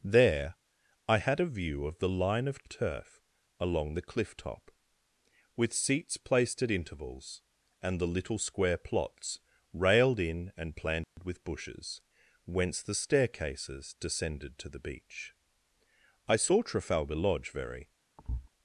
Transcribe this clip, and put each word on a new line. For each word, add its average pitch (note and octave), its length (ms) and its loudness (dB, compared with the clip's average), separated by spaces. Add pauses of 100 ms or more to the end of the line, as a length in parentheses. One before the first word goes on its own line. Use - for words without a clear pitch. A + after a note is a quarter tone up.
There F#2+ 520 6 (520)
I A2 120 6
had C#3 220 2
a E3+ 160 0
view D2 300 -2
of D#2 120 -6
the F#2+ 100 0
line G2 400 2
of - 200 -8
turf - 520 -6 (400)
along D#2+ 340 0
the F2 80 -2
cliff - 340 -4
top, - 360 -10 (840)
with A#2 180 0
seats - 420 -2
placed - 460 2
at A2+ 100 2
intervals, C#2+ 720 -6 (400)
and F#2 180 -2
the F2 80 2
little F#2 300 -2
square F2+ 400 0
plots, - 600 -4 (340)
railed G#2 460 6
in F2 360 -2
and E2 200 -6
planted D#2+ 480 -4
with F2+ 200 -8
bushes, - 560 -10 (460)
whence F2+ 360 0
the G#2+ 120 -6
staircases D2 1040 0
descended D2 580 -6
to - 120 -12
the C#2 100 -12
beach. - 540 -14 (920)
I A2 80 4
saw F#3+ 260 4
Trafalgar E2 540 -2
Lodge E2+ 340 0
very B1+ 400 -10 (760)